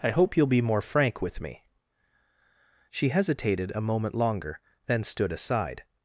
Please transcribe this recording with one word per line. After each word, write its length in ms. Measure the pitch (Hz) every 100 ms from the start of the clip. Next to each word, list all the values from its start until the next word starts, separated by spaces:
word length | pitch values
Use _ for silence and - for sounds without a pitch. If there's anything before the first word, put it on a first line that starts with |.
I 60 | 123
hope 260 | 123 185
you'll 120 | - 139
be 140 | 123
more 200 | 117 107
frank 420 | - 147 131 -
with 200 | 90 -
me." 240 | 78 - _ _ _ _ _ _ _ _ _ _ _ _ _
She 180 | - 139
hesitated 640 | 165 190 139 113 92 92
a 60 | 110
moment 340 | 110 110 107
longer, 460 | 113 117 104 76 78 _ _ -
then 180 | 117
stood 280 | 107 - 98
aside. 520 | 82 - 117 67 - - _